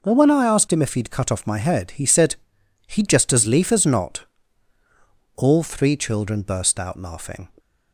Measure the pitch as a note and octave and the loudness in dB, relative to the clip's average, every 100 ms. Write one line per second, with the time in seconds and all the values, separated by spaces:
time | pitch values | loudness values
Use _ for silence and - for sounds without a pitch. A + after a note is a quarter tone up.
0 | G3 A#3+ D4 D4 A#3+ G#3+ - E3 C#3 C3 | 2 4 6 4 4 2 2 0 0 -2
1 | A2 - B2+ A2 - G#2+ C3+ D3 F2+ - | -4 -4 -2 -2 -4 -4 0 -2 -4 -6
2 | C3+ - D#3+ - _ _ _ _ _ - | 0 4 2 0 _ _ _ _ _ -4
3 | G#3 - - - - C3+ F#3 A3+ D#3 A#2 | 2 2 4 2 2 0 0 0 2 0
4 | F2 - _ _ _ _ _ _ _ _ | -4 -12 _ _ _ _ _ _ _ _
5 | _ _ _ - C3 D#3+ D#3 - C#3 D3 | _ _ _ -2 2 2 0 -2 -2 -2
6 | - G#2+ G2+ G#2+ F#2+ F#2 F2+ - F2+ - | -4 -4 -2 -6 -4 -4 -2 -4 -8 -10
7 | F#2 E2 - F2+ F2 _ _ _ _ | -12 -14 -14 -16 -18 _ _ _ _